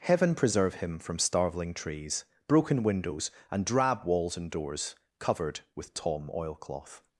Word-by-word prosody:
Heaven 180 -1 +5
preserve 100 - +3
him 85 -3 -4
from 85 +1 -7
starveling 85 0 +2
trees, 75 -2 -4 0.2
broken 155 -3 +5
windows, 100 -4 0 0.2
and 100 0 -1
drab 130 -3 +3
walls 85 0 +1
and 85 -2 -8
doors 75 -2 -4 0.2
covered - - -2
with - - -11
tom 75 -3 -3
oilcloth. 80 -2 -8
90 Hz, 140 wpm, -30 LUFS, 80-115 Hz, 0.2 s, Heaven